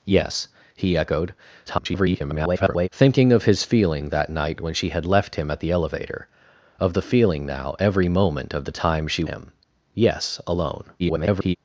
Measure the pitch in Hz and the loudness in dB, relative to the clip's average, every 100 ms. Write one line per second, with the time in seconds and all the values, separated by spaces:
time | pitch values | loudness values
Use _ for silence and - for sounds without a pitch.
0 | - 95 82 - - _ _ - 95 82 | 4 2 2 -8 -12 _ _ -4 0 0
1 | 78 76 87 - - - - - - 95 | 0 -2 -4 -8 -20 -20 -6 -6 -4 0
2 | 92 90 71 78 80 90 - 85 92 - | 0 0 -2 -2 -2 0 0 0 -2 4
3 | 135 131 127 117 - 98 - 117 92 76 | 4 6 6 6 4 2 2 2 2 0
4 | 73 78 76 80 76 - 82 82 90 82 | -2 -2 -2 -2 -4 -4 -6 -4 -4 -4
5 | 82 98 - - 76 76 80 87 78 - | 2 2 2 -6 -4 -4 -2 0 -2 -6
6 | - - - _ _ _ _ _ 92 90 | -8 -12 -14 _ _ _ _ _ 0 0
7 | - 123 110 76 71 67 67 - 101 98 | 0 2 4 2 -6 -6 -8 0 2 2
8 | 90 87 98 71 - 76 69 - 85 80 | 2 2 2 0 -6 -6 -6 -2 0 0
9 | 78 - 78 - - _ _ _ _ - | -2 -4 -4 -6 -14 _ _ _ _ 0
10 | 110 - - - - 87 80 - - _ | 0 0 -8 -10 -6 -2 -2 -6 -14 _
11 | 87 73 85 98 95 87 | -2 0 0 0 0 -2